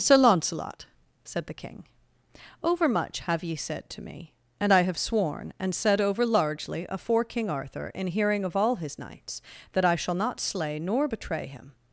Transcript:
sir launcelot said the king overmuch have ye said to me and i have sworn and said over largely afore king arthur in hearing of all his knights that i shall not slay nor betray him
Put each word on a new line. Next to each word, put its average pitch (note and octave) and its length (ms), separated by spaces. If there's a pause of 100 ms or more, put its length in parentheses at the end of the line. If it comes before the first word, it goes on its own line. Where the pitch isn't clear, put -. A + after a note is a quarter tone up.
sir C#4 160
launcelot F#3 680 (360)
said - 220
the D#3+ 80
king - 320 (760)
overmuch D#4+ 640
have E3+ 160
ye E3 120
said - 360
to - 100
me D3+ 320 (260)
and G3+ 140
i F#3 80
have F3+ 160
sworn D#3+ 640
and F#3+ 160
said G3+ 260
over G3+ 240
largely D#3+ 640
afore A3+ 340
king A3+ 280
arthur C#3+ 420
in F#3+ 140
hearing G#3 360
of F3+ 120
all A3 220
his E3 200
knights - 460 (300)
that F#3 120
i F3 100
shall F3 200
not G3+ 240
slay D3+ 400
nor A3 280
betray E3 420
him C#3 260 (200)